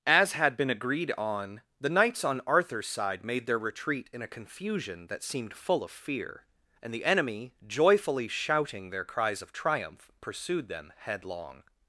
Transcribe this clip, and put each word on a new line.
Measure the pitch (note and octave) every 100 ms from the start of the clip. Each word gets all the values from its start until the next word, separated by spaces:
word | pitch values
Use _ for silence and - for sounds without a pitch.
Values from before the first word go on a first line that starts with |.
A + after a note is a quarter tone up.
As | - E3 G3
had | - D3+ A#2+
been | C#3
agreed | A2 B2 D3 E3
on, | - G#2+ G#2 G2 G#2+ _ _
the | C#3+
knights | F3 A#3 A#3+
on | D3 C3 -
Arthur's | D#3+ E3+ A2+ -
side | - G2+ F#2+
made | G#2+ B2
their | A#2 A#2
retreat | A2 - - C#3 -
in | A#2+
a | A2+
confusion | - G#2+ - G3+ G#3 G#2 F2 E2+
that | G2+
seemed | - C#3 A2
full | - - F3
of | F2
fear; | - - C3 F2+ - _ _ _ _
and | A#2
the | A2+
enemy, | D3+ F#3+ C3+ G#2+ B2 _ G#2+
joyfully | A#2 E3+ G3+ E3 C3+ A2+
shouting | - - D3+ D3 G2+ F#2
their | F#2+
cries | F#2 - A2 G2+
of | F#2
triumph, | - D#3+ D3 E2 E2+ - _
pursued | - - - F3 A2
them | E2 D2+ -
headlong. | - G#2 F#2 F2 D#2 C2+ - _